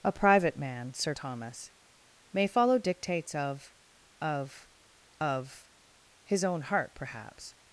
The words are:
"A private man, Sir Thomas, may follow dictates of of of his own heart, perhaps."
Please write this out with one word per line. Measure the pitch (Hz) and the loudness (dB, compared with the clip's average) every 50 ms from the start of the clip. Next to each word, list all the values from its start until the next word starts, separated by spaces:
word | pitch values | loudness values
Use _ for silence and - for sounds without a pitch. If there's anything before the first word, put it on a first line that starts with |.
| - | 0
"A | 202 | 0
private | - - - 202 196 202 175 156 - | 0 4 6 8 8 8 6 4 0
man, | 135 143 131 123 123 120 127 131 | 0 -8 -6 -6 -8 -8 -8 -6
Sir | - - 160 | -4 -4 -4
Thomas, | 143 - - 135 123 120 113 113 113 - - - - - _ _ _ _ _ - - - - - | -4 -4 -6 -8 -8 -8 -8 -10 -12 -14 -16 -18 -20 -20 _ _ _ _ _ -20 -20 -20 -20 -4
may | - 196 202 | 0 0 0
follow | 196 - 240 240 247 254 254 | 2 4 4 4 6 4 4
dictates | 208 185 180 - - - 180 170 160 - - | 2 0 -2 -2 -4 -2 -2 -2 -4 -4 -4
of | 151 143 139 139 139 - - - - - _ _ _ - - - _ | -4 -2 -4 -4 -8 -12 -20 -20 -20 -20 _ _ _ -20 -20 -12 _
of | 160 156 147 143 135 139 - - - - _ _ _ _ _ - - - - _ | -4 -2 -2 -2 -4 -6 -10 -18 -20 -20 _ _ _ _ _ -20 -20 -20 -6 _
of | 156 147 135 131 131 135 - - - - _ _ _ - _ _ _ _ _ _ - | 0 0 0 -2 -4 -8 -14 -20 -20 -20 _ _ _ -20 _ _ _ _ _ _ -2
his | - 202 190 185 | 0 0 2 2
own | 185 175 165 | 0 0 -2
heart, | 139 - 202 185 139 - - | -2 0 0 0 0 -2 -8
perhaps." | - 143 - - 113 104 - - - - - - _ _ _ | -12 -10 -10 -10 -12 -12 -14 -16 -16 -18 -18 -18 _ _ _